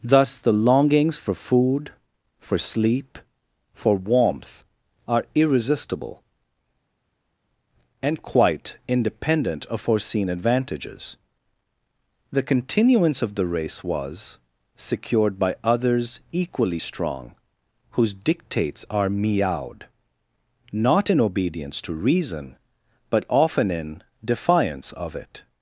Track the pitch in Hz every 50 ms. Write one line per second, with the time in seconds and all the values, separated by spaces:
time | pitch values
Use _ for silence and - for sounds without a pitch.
0 | - 120 139 135 139 131 - - - 120 107 107 110 120 127 139 147 147 147 147
1 | 147 165 151 - - - 92 - - - 131 123 127 127 135 143 151 - - _
2 | _ _ _ _ _ _ _ _ _ - 98 87 - - - 113 107 113 120 135
3 | 135 _ _ - _ _ _ _ _ _ _ _ _ _ _ - - 113 104 95
4 | 92 101 120 127 120 98 73 - - - - - _ _ _ _ _ _ _ _
5 | _ - 120 117 - _ _ 151 156 156 135 123 110 120 147 139 - - - 78
6 | 64 58 - - _ _ _ _ _ _ _ _ _ _ _ _ _ _ _ _
7 | _ _ _ _ _ _ _ _ _ _ _ _ _ _ _ _ _ _ _ _
8 | - 143 160 - - - - 131 110 92 80 71 _ - - - _ - 123 127
9 | 110 107 - _ - 156 160 160 127 92 80 73 - - 113 107 - - 113 107
10 | - - - 107 101 90 90 87 90 117 123 131 131 - 82 71 - - - -
11 | - - - _ _ _ _ _ _ _ _ _ _ _ _ _ _ _ _ _
12 | _ _ _ _ _ _ - 135 135 - 139 127 127 - - 208 226 254 254 220
13 | 175 160 139 - 123 104 104 101 92 87 87 82 80 78 - - - 87 82 76
14 | 67 69 80 98 - - - _ _ _ _ _ _ _ _ - - - 123 104
15 | - - 123 110 107 104 98 95 98 92 92 - - 113 120 117 123 123 120 120
16 | 120 117 - - _ _ - 175 180 - - - 120 92 85 82 - - - -
17 | 90 78 69 65 62 60 - _ _ _ _ _ _ _ _ _ _ _ - -
18 | 117 107 101 95 98 156 175 - _ _ - 117 85 73 67 - - _ 107 104
19 | 98 98 101 101 101 110 104 98 98 95 90 73 65 60 55 - - _ _ _
20 | _ _ _ _ _ _ _ _ _ _ _ _ _ _ - 107 110 123 151 190
21 | 202 - 190 147 117 104 90 98 92 87 78 80 71 69 - - - - 82 78
22 | 90 123 160 185 165 117 87 76 71 65 64 _ _ _ _ _ _ _ _ _
23 | _ _ - 110 - - 110 135 156 160 - - 117 98 87 82 80 76 78 87
24 | _ _ _ _ 110 110 120 - - - 180 175 120 87 71 67 - - - -
25 | 85 80 76 69 - _ - - - _ _ _